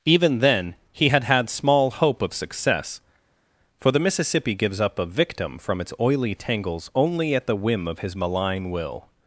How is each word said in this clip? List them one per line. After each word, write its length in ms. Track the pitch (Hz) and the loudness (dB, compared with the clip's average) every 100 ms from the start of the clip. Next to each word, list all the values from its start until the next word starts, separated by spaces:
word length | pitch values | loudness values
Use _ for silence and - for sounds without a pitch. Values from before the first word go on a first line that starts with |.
Even 340 | - 170 170 120 | 6 4 4 4
then 360 | 135 110 90 - _ | 4 2 -2 -10 _
he 180 | - 147 | 0 2
had 160 | 143 | 2
had 260 | 113 131 117 | 4 2 2
small 400 | - 139 143 135 | -2 2 4 2
hope 320 | - 151 127 | 2 0 0
of 120 | 95 | -4
success, 680 | - - - 139 85 - - _ _ _ _ _ _ _ _ | -4 -10 -2 -2 -2 -4 -16 _ _ _ _ _ _ _ _
for 120 | 135 | 2
the 80 | 139 | 2
Mississippi 560 | 180 - 160 165 131 | 0 0 -2 -2 -2
gives 240 | 101 107 98 | 0 -2 0
up 200 | 104 - | -2 -2
a 60 | |
victim 520 | 87 101 170 - 82 65 | -4 -2 -2 -2 -8 -6
from 240 | - 92 | -4 -4
its 120 | 87 - | -4 -2
oily 360 | 120 139 120 | 0 0 -2
tangles 540 | 98 - 110 95 82 - | -4 -4 -4 -2 -6 -4
only 400 | 131 156 170 160 | 0 0 0 0
at 120 | 131 - | -2 -2
the 80 | |
whim 320 | 104 107 110 85 | -2 0 -2 -4
of 120 | 82 | -6
his 160 | 98 | -6
malign 540 | 92 90 92 95 95 92 | -4 -2 -2 -2 -4 -4
will. 380 | 90 78 60 - _ | -6 -6 -10 -16 _